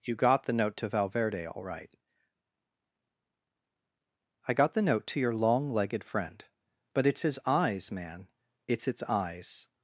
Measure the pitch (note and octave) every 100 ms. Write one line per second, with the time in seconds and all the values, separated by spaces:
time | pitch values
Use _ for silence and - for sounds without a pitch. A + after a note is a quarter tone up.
0 | - A2+ B2 C3 - A#2 G#2+ - G#2+ A2
1 | G2 A#2 A2 G2 E2 - G2 E2 D#2 _
2 | _ _ _ _ _ _ _ _ _ _
3 | _ _ _ _ _ _ _ _ _ _
4 | _ _ _ _ - B2 D3 - G3 A2
5 | - D3+ B2 A2+ A2 B2 C#3+ A2+ G2+ A2
6 | - G#2+ E2+ - - _ _ _ _ C#3
7 | C3+ C#3+ D#3+ C3 B2+ D3 D#3 G2 - F#2+
8 | E2+ E2+ F#2+ _ _ _ - A#2+ - A#2
9 | A#2+ G#2+ F2+ F2 F#2+ - - _